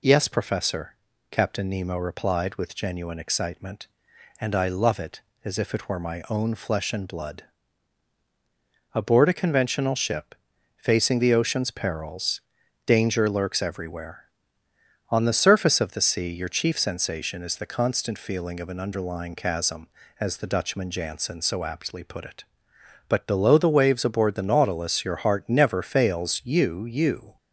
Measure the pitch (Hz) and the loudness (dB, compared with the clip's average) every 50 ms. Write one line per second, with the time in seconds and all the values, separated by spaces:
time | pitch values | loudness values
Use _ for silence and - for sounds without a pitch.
0 | - 131 139 147 - - - 113 - - 101 90 - - - 85 - - _ _ | 8 8 6 6 6 2 -2 -2 0 0 -2 -2 -2 -2 -4 -4 -8 -10 _ _
1 | _ _ _ _ _ _ - - 98 - - - 98 95 98 95 90 90 90 87 | _ _ _ _ _ _ 0 0 0 2 0 -4 -4 -2 -2 -2 -2 -4 -4 -2
2 | 90 90 85 - - 101 90 85 87 98 - - 90 - - - - 95 90 87 | -4 -4 -6 -2 -2 0 0 0 -2 -4 -4 -6 -8 -6 -6 -6 -6 -4 -4 -4
3 | 87 85 85 80 82 - - - 95 85 85 _ - 95 98 - - _ _ _ | -6 -6 -8 -8 -6 -6 -4 -4 -4 -4 -6 _ -12 -12 -12 -12 -16 _ _ _
4 | _ _ _ - - _ _ _ 117 110 101 95 92 92 92 92 107 117 113 - | _ _ _ -20 -20 _ _ _ -4 0 0 0 0 0 0 2 2 2 2 0
5 | 85 78 - - _ _ _ _ _ 104 95 - 101 - - 107 - - 98 87 | -8 -12 -12 -18 _ _ _ _ _ -6 -4 -4 -4 -4 -4 -8 -4 -6 -6 -4
6 | 85 82 85 87 85 - 110 107 110 113 110 - - - 110 98 - - - 104 | -4 -6 -6 -8 -6 -4 -2 -2 0 -2 -4 -6 -2 -2 -2 -2 0 -4 -6 -6
7 | 95 90 - 82 76 76 78 - - _ _ _ _ _ _ _ _ _ _ _ | -6 -6 -8 -8 -8 -8 -10 -12 -18 _ _ _ _ _ _ _ _ _ _ _
8 | _ _ _ _ _ _ _ _ _ _ _ _ _ _ _ _ _ _ _ 113 | _ _ _ _ _ _ _ _ _ _ _ _ _ _ _ _ _ _ _ -4
9 | 104 - 117 120 147 175 175 - - 170 143 135 127 123 - - 135 135 135 - | 2 6 8 8 8 6 4 0 0 2 2 2 2 2 0 -2 0 0 0 -2
10 | - - 82 76 - _ - _ _ _ _ _ _ _ _ _ - - 113 113 | -2 -4 -4 -6 -6 _ -20 _ _ _ _ _ _ _ _ _ 2 4 4 4
11 | - - 131 120 120 123 117 117 117 - - 131 127 - _ - - 95 82 80 | 4 2 2 4 4 6 6 4 4 2 -2 -2 -4 -4 _ -4 -4 -4 -4 -4
12 | 78 78 85 92 - - - - _ _ _ _ _ _ _ _ _ - 117 113 | -8 -10 -10 -6 -4 -4 -6 -6 _ _ _ _ _ _ _ _ _ 4 4 4
13 | 113 113 - 117 107 107 101 101 98 95 - - 98 87 80 - 85 80 80 82 | 4 2 2 2 0 2 2 0 -2 0 -2 -4 -4 -4 -6 -8 -10 -10 -10 -10
14 | 80 80 80 - _ _ _ _ _ _ _ _ _ _ _ _ _ _ _ _ | -12 -12 -14 -18 _ _ _ _ _ _ _ _ _ _ _ _ _ _ _ _
15 | _ _ 117 113 113 117 113 - - 185 208 208 - 156 - - 110 92 - 104 | _ _ 0 2 2 2 2 6 8 8 6 8 6 2 2 2 0 -2 -2 -2
16 | - - - 95 90 87 87 87 92 90 - - - 165 160 - - 107 90 90 | -2 0 0 -2 -4 -4 -6 -6 -6 -4 -4 -2 0 0 0 0 -2 -4 -2 -4
17 | - - 82 80 78 - - 87 87 87 - - 90 - - - 120 127 123 - | -4 -4 -4 -6 -6 -8 -8 -8 -8 -8 -6 -8 -8 -8 -2 0 0 0 0 -2
18 | - - 107 - - - 98 90 85 87 87 85 85 87 92 92 95 101 95 98 | -4 -4 -6 -6 -6 -6 -4 -4 -4 -6 -6 -6 -8 -8 -6 -6 -6 -6 -4 -4
19 | 90 90 87 85 87 85 85 - - 90 85 82 82 - 82 80 80 _ _ _ | -4 -4 -4 -6 -6 -8 -10 -4 -4 -2 -2 0 -2 -4 -4 -6 -14 _ _ _
20 | - - _ _ 107 95 - - - 95 104 90 82 - - 101 92 90 87 92 | -20 -20 _ _ -4 -4 -4 -6 -4 -2 -2 -2 -2 -2 -6 -6 -6 -6 -6 -6
21 | 82 78 78 76 - - 87 85 - - 104 92 82 80 80 78 - - - 90 | -6 -6 -6 -8 -8 -8 -8 -4 -4 -4 -2 -2 -4 -6 -8 -8 -12 -12 -12 -12
22 | 80 _ - - - - - - - _ _ _ _ _ _ _ - - - _ | -14 _ -12 -12 -12 -12 -18 -20 -20 _ _ _ _ _ _ _ -20 -20 -20 _
23 | _ _ - 101 _ - 104 95 98 117 143 156 170 165 151 143 135 135 131 120 | _ _ 0 0 _ 0 0 4 6 6 6 8 6 4 4 6 6 6 4 2
24 | - 120 107 117 110 107 98 - 95 95 113 151 139 104 87 82 85 85 - - | 0 -2 2 2 2 2 0 -2 -2 2 4 4 4 2 0 -4 -4 -4 -4 -4
25 | - 95 85 - - 110 101 101 - - 117 139 147 120 - 92 90 - - 139 | -2 -4 -6 0 2 2 2 2 0 0 4 4 4 4 2 -4 -6 0 2 2
26 | 123 104 87 85 87 85 - - - 120 143 175 147 90 82 90 110 120 113 135 | 4 4 2 0 -4 -4 -4 -6 -6 -2 0 2 2 2 0 -6 -8 -6 -2 0
27 | 165 147 87 - 107 104 - _ _ _ | 0 0 0 -2 -8 -20 -20 _ _ _